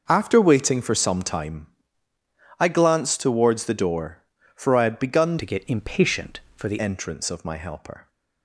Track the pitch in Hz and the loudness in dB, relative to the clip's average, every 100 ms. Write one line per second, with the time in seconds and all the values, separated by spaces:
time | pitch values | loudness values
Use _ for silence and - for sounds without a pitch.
0 | - 175 208 233 185 135 - 127 113 110 | 2 0 4 6 8 6 4 -2 -2 -2
1 | - 92 92 85 76 78 78 _ _ _ | 0 -2 -2 -6 -6 -12 -16 _ _ _
2 | _ _ _ _ _ - 175 170 165 160 | _ _ _ _ _ -2 0 4 4 4
3 | 127 - 139 117 117 113 - 107 92 82 | -2 -2 0 2 2 2 -4 -2 -2 -2
4 | 78 - _ _ _ - - 123 113 113 | -6 -14 _ _ _ -6 2 2 2 -2
5 | 135 160 165 165 - 98 - 113 - - | 0 0 0 -2 -4 -8 -4 -6 -4 0
6 | 180 - 76 - _ _ 107 107 104 98 | 0 0 -8 -16 _ _ -6 -4 -4 -4
7 | - 76 - 85 82 80 82 76 - - | -8 -8 -8 -8 -8 -10 -10 -12 -16 -20
8 | _ _ _ _ | _ _ _ _